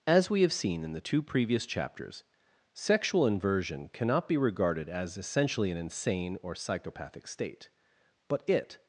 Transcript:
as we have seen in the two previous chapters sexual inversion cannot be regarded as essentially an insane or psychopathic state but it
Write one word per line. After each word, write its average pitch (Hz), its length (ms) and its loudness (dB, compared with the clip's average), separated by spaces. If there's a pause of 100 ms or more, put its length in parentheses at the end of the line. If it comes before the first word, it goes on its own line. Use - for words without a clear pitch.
as 180 240 6
we 202 100 4
have 175 120 6
seen 85 300 -2
in 80 100 -6
the 80 80 -6
two 151 220 0
previous 120 440 0
chapters - 580 -6 (500)
sexual 202 520 2
inversion 95 640 0
cannot 123 400 0
be 160 80 2
regarded 90 520 0
as 90 300 -6
essentially 110 540 0
an 85 60 -4
insane 90 640 -4
or 87 120 -8
psychopathic - 760 -8
state - 420 -10 (580)
but - 220 -2
it - 300 0 (100)